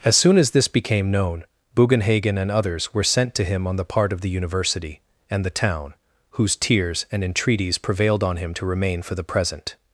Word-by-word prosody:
As 115 - +7
soon 185 +1 +7
as 150 -8 +5
this 135 +2 +4
became 105 -5 0
known, 90 -4 -2 0.3
Bugenhagen 110 -4 +3
and 95 +1 -2
others 100 -6 -2
were 105 -3 -1
sent 125 +4 +2
to 105 - +1
him 95 -1 -3
on 90 - -3
the 95 -1 -4
part 105 +2 0
of 95 -3 -5
the 100 - -4
University 90 -3 -3 0.3
and 100 -1 -3
the 95 - -3
town, 80 -9 -3 0.4
whose 105 -3 +1
tears 90 -8 +1
and 105 -2 -3
entreaties 90 0 0
prevailed 105 0 0
on 90 -2 -1
him 85 -1 -7
to 95 - -6
remain 90 -1 -2
for - - -8
the 95 -1 -6
present. - - -3
95 Hz, 205 wpm, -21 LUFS, 90-110 Hz, 0.4 s, As